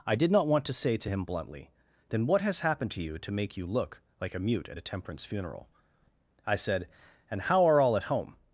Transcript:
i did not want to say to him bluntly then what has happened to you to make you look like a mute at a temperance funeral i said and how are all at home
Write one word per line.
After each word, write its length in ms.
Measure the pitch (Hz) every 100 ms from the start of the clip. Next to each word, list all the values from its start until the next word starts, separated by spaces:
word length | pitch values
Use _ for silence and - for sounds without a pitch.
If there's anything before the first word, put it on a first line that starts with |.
i 100 | -
did 180 | 110 170
not 160 | 196 151
want 180 | 151 139
to 80 |
say 240 | 131 135 113
to 120 | 90
him 160 | 98
bluntly 460 | 90 87 52 71 - _ _ _ _
then 160 | 113 120
what 160 | 190
has 180 | 202 185
happened 320 | 165 151 113
to 100 | -
you 160 | 80 78
to 140 | -
make 240 | 101 101 -
you 100 | 87
look 360 | 117 87 - _ _
like 140 | 92
a 60 | 92
mute 280 | 101 110 -
at 120 | -
a 40 |
temperance 440 | - 95 - 76
funeral 440 | - 104 87 - - _ _ _ _ _ _ _
i 100 | -
said 320 | 104 - 95 87 - - _ _
and 120 | 104
how 220 | - 190
are 160 | 170 147
all 160 | 131 107
at 80 |
home 300 | - 127 - - _